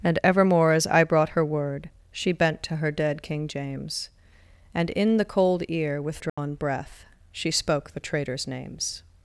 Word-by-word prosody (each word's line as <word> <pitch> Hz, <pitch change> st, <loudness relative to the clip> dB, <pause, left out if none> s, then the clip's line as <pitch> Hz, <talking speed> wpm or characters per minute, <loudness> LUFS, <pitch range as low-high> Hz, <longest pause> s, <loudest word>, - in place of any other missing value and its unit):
And 170 Hz, -3 st, +2 dB
evermore 180 Hz, -3 st, +6 dB
as 160 Hz, 0 st, +4 dB
I 165 Hz, -, +7 dB
brought 160 Hz, -1 st, +3 dB
her 165 Hz, 0 st, +1 dB
word, 150 Hz, +1 st, -4 dB, 0.2 s
She 185 Hz, -, -1 dB
bent 165 Hz, -2 st, +1 dB
to 160 Hz, -, -4 dB
her 155 Hz, -1 st, -1 dB
dead 150 Hz, 0 st, -2 dB
King 150 Hz, -1 st, -5 dB
James, 140 Hz, -1 st, -6 dB, 0.6 s
And 170 Hz, 0 st, 0 dB
in 220 Hz, +2 st, +3 dB
the 210 Hz, -, +2 dB
cold 185 Hz, -3 st, +2 dB
ear 155 Hz, -3 st, -2 dB
with 155 Hz, +1 st, -6 dB
drawn 145 Hz, -2 st, -6 dB
breath 145 Hz, -3 st, -6 dB, 0.2 s
She 90 Hz, -, -3 dB
spoke 150 Hz, -2 st, 0 dB
the -, -, -11 dB
traitors' 140 Hz, -6 st, -4 dB
names. 130 Hz, -, -6 dB
155 Hz, 175 wpm, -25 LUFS, 145-170 Hz, 0.6 s, I